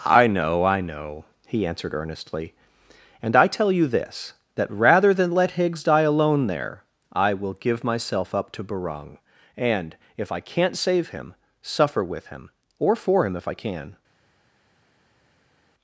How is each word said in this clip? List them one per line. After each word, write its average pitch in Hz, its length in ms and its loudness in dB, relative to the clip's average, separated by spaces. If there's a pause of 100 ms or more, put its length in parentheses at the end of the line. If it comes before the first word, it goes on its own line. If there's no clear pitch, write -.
"I 117 200 6
know, 87 400 2
I 95 160 2
know," 76 440 -8 (200)
he 110 180 -2
answered 87 300 -4
earnestly; 78 600 -8 (680)
"and 113 140 -2
I 131 100 8
tell 202 260 0
you 180 140 2
this, - 480 -4 (220)
that - 160 -2
rather 160 420 6
than 180 180 0
let 180 200 2
Higgs 170 320 -2
die 156 180 4
alone 151 460 2
there, 71 360 -6 (300)
I 98 220 2
will 95 180 -4
give 117 300 -2
myself 113 500 -2
up 101 200 -2
to 104 100 -10
Barung, 80 560 -8 (360)
and, 101 400 -2 (220)
if 101 140 -6
I 87 80 -6
can't - 380 -2
save 180 320 -2
him, 69 260 -12 (260)
suffer - 420 0
with 85 260 -8
him, 67 220 -18 (280)
or 196 180 2
for 185 300 0
him 90 100 -4
if 85 100 -8
I 78 80 -6
can. 87 440 -10 (1900)